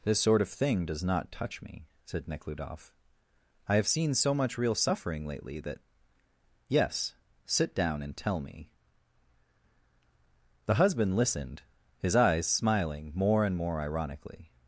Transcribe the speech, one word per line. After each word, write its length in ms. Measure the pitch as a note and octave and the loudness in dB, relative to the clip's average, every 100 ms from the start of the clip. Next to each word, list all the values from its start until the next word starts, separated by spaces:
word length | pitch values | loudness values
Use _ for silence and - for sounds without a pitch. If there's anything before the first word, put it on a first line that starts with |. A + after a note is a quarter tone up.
"This 160 | A2 G#2+ | 0 2
sort 220 | - A2 | 4 4
of 80 | G2 | 2
thing 360 | - C#3 G2+ | 0 0 0
does 180 | E2 D#2 | -2 -2
not 280 | F2+ F2+ - | 0 0 -2
touch 300 | - G2 - | -8 -8 -8
me," 240 | - - - _ | -14 -16 -20 _
said 220 | - E2+ D2+ | -8 -8 -6
Nekhludoff. 680 | D2+ - D2+ C#2+ D2+ - _ _ _ _ _ _ _ - | -8 -6 -8 -8 -10 -16 _ _ _ _ _ _ _ 2
"I 80 | |
have 120 | G#2 G#2 | 2 2
seen 260 | D#3 D#3+ | 0 0
so 200 | C3 C#3+ | 2 2
much 240 | C#3+ C3 - | 2 0 0
real 180 | A#2+ | 0
suffering 500 | G#2+ - G3 - D#2 D2+ | 2 0 0 -2 -4 -6
lately 320 | C#2+ - D2+ | -8 -8 -8
that" 200 | D2 - _ _ _ _ _ _ _ _ _ | -8 -8 _ _ _ _ _ _ _ _ _
"Yes, 460 | C#3+ G2+ - - _ _ _ | 2 2 -2 -8 _ _ _
sit 300 | - - E3 | -4 0 0
down 260 | - E2+ D2+ | 2 0 0
and 160 | C#2+ - | -6 -6
tell 220 | G#2+ F2 | -4 -2
me." 320 | C#2 D#2+ D#2 _ _ _ _ _ _ _ _ _ _ _ _ _ _ _ _ _ _ _ | -4 -12 -18 _ _ _ _ _ _ _ _ _ _ _ _ _ _ _ _ _ _ _
The 100 | - | -2
husband 400 | G#2+ F#3+ C#3+ G2+ | 4 4 4 2
listened, 480 | F#2+ B2+ - C2 B1+ _ _ _ _ | 4 2 0 -6 -10 _ _ _ _
his 160 | F#2 | 2
eyes 320 | A2 A2+ E2 E2 | 6 6 4 0
smiling 680 | - A2+ G#2+ D#2+ D2 D#2 | 0 2 2 0 -6 -8
more 300 | E2 G2 A2 | 0 2 4
and 120 | G#2 F2+ | 2 0
more 240 | E2+ D#2+ | -2 -2
ironically. 680 | D2 D#2+ D2+ C#2 - - E2+ _ | -2 -4 -4 -8 -14 -16 -20 _